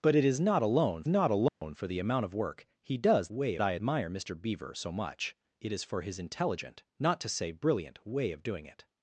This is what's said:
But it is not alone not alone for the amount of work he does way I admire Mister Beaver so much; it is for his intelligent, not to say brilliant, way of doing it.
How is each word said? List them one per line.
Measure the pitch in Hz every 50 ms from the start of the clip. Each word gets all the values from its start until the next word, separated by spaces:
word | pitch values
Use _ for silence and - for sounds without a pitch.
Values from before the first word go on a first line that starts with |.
But | - 156 147
it | 151 135
is | 139 131 135
not | 175 214 202 160 117
alone | 107 117 131 139 107 85 82 -
not | 151 180 202 185 131
alone | 104 98 113 135 _ _ 78 76 76
for | - 104
the | 90 92 90
amount | 90 110 127 131 107
of | 87 92
work | 104 107 82 71 - - _ _ _
he | _ - 135
does | 123 117 208 220 117 87 -
way | 104 127 139 127 92 -
I | 104 98 90
admire | 85 101 127 151 147 95 82
Mister | 92 95 - - 90
Beaver | 82 90 113 104 80 69 67 -
so | - - 85
much; | 85 101 104 76 65 - - - - _ _ _ _ _
it | - 107
is | 107 92 -
for | - - 92
his | 82 101 92 92
intelligent, | 90 85 - - 175 170 92 - - 64 - - _ _ _ _
not | 135 165 175 -
to | - 110
say | - - 92 85
brilliant, | 82 82 - 156 147 98 80 67 - - _
way | 104 117 143 135 95
of | 80 76
doing | _ 117 101 82 76
it. | 67 - - - _ _ _